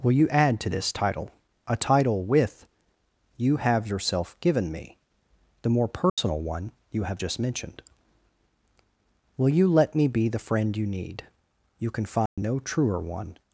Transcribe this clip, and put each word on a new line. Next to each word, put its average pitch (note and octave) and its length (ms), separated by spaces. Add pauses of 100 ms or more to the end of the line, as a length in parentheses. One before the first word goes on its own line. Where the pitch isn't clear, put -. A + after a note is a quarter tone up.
Will B2 80
you C#3+ 180
add C#3+ 320
to - 80
this F#2+ 220
title - 380 (380)
a A#2+ 80
title B2 500
with B2 400 (720)
you C3+ 200
have A2+ 300
yourself F#2+ 520
given A#2+ 320
me, - 260 (640)
the A#2 80
more A#2+ 180
personal F2 540
one E2 300 (180)
you G#2+ 140
have F#2+ 160
just F#2 240
mentioned? - 420 (1600)
Will C3 100
you E3+ 180
let D#3 280
me D3+ 120
be A#2 220
the A2 80
friend A2 400
you G#2+ 80
need? F#2+ 380 (560)
You A#2 100
can A2 160
find G#2+ 400
no A#2+ 160
truer A#2+ 420
one." E2+ 360 (160)